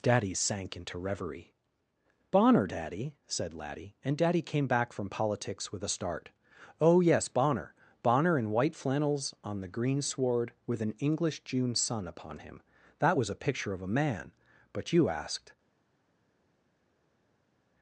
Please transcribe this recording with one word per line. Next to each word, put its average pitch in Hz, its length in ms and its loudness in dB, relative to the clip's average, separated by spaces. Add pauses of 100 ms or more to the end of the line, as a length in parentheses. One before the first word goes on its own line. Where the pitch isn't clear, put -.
Daddy 120 300 4
sank 95 420 -4
into 90 220 -10
reverie. 87 560 -6 (760)
"Bonner, 208 340 6
Daddy!" 87 520 -6 (100)
said 87 260 -4
Laddie, 78 500 -12
and 139 140 0
Daddy 170 240 2
came 143 240 0
back 120 280 0
from 101 160 -6
politics 107 640 -4
with 95 120 -8
a 98 60 -4
start. - 420 -6 (480)
"Oh, 170 220 6
yes, 156 260 4
Bonner. 127 480 0 (260)
Bonner 147 340 4
in 113 140 0
white 127 260 0
flannels 143 680 -2
on 101 180 -6
the 95 60 -8
green 123 340 -2
sward 123 520 -2 (120)
with 113 140 -2
an 107 200 -2
English 156 440 0
June 127 320 -2
sun 107 320 -2
upon 76 300 -14
him. - 240 -16 (380)
That 160 180 4
was 120 120 2
a 98 160 -8
picture 123 280 -2
of 90 100 -6
a 92 60 -6
man! 107 420 0 (420)
But - 200 -6
you 165 160 6
asked - 440 -6 (2250)